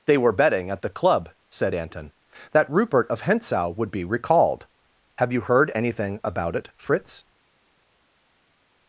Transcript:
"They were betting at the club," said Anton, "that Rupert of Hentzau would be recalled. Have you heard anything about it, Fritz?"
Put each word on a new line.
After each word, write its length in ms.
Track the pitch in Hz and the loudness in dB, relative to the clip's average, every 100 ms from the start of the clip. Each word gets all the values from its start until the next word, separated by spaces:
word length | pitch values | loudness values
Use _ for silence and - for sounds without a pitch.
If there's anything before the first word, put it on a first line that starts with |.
| - | 4
"They 100 | 143 | 4
were 140 | 120 | 4
betting 380 | 101 147 98 90 | 4 2 2 -4
at 100 | 98 | -6
the 80 | 104 | -6
club," 400 | - 185 123 85 _ _ | 0 2 2 -2 _ _
said 240 | - 104 | -4 -2
Anton, 380 | 90 82 87 76 _ _ - - | -2 -6 -12 -16 _ _ -20 0
"that 180 | 151 147 | 0 2
Rupert 380 | 156 226 131 110 | 0 2 2 2
of 120 | 117 | -4
Hentzau 480 | 156 226 - 101 87 | -2 -2 0 -2 -2
would 220 | 90 110 | -4 -4
be 120 | 101 | -4
recalled. 640 | 87 120 - 165 92 64 - _ _ _ _ - | -4 -4 2 2 2 0 -10 _ _ _ _ -4
Have 120 | 123 | -2
you 100 | 123 | -2
heard 300 | 107 123 156 107 | 2 2 2 0
anything 440 | 117 110 101 104 | -4 -4 -6 -6
about 320 | - 95 85 85 | -6 -4 -4 -6
it, 140 | - _ | -10 _
Fritz?" 480 | - 190 - - _ _ _ _ _ _ _ _ _ _ _ _ _ _ _ _ | -4 -4 -4 -20 _ _ _ _ _ _ _ _ _ _ _ _ _ _ _ _